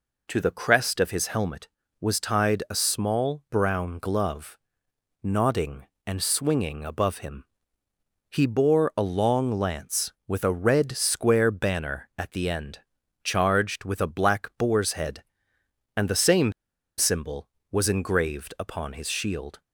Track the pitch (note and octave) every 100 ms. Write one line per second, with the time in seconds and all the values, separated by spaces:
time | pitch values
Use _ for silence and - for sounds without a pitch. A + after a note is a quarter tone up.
0 | _ _ - A2+ F2+ - - A#2+ - -
1 | A2+ F2+ - A2+ F#2+ C#2+ - _ _ _
2 | G#2+ G#2 - G#2+ G#2 G#2 - G#2 - -
3 | G#2 A2+ C3 D3 _ G#2+ G2 F#2 F2 F2
4 | G2 G#2 F#2+ D2 - - _ _ _ _
5 | _ _ G2 G2+ A#2+ G#2 D2+ C#2 - _
6 | - F#2+ - - C#3+ D3+ E2+ D2+ D2+ D#2
7 | G2+ - D2 C#2 - _ _ _ _ _
8 | _ _ _ - C3+ A2+ C#3 D#3 D#3 -
9 | G2 F2+ A2+ B2+ C3 G2+ F#2+ D2+ - -
10 | - _ - F#2+ F#2+ F2 G#2 C#3+ C#3 C3
11 | - - A#2 A2+ A2+ G2 G2 F2+ D2+ C#2+
12 | - - F2 F#2 F2 E2 D2 C#2 _ _
13 | _ _ - G2+ F#2+ G2 G#2 - F#2 G2
14 | E2+ E2+ G2 G2+ - _ A#2+ A2 F#2+ -
15 | D2+ C#2 _ _ _ _ _ _ _ -
16 | G2 G2 - F#3 B2 - _ _ _ -
17 | - F2 D2+ C#2+ - _ _ G2+ G#2 G2
18 | F2+ F#2 D#2+ D2 - - - - D2 D2+
19 | D2+ - G#2+ E2+ C#2 - _